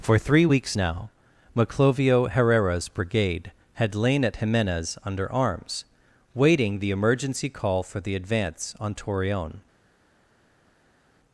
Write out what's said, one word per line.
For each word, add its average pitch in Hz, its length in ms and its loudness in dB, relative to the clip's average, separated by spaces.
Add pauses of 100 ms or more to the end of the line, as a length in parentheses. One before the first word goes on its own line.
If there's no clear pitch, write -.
For 110 160 4
three 156 300 4
weeks 139 320 0
now 87 340 -2 (460)
Maclovio 127 720 2
Herrera's 110 580 2
brigade 92 640 -2 (240)
had 107 200 -2
lain 127 300 2
at 104 120 -2
Jimenez 101 680 -2
under 95 280 -4
arms, 117 520 -4 (500)
waiting 123 460 2
the 101 100 -2
emergency 127 580 0
call 92 340 -2
for - 160 -10
the 98 160 -6
advance 95 640 -4
on 104 140 -6
Torreon. 95 680 -4 (1700)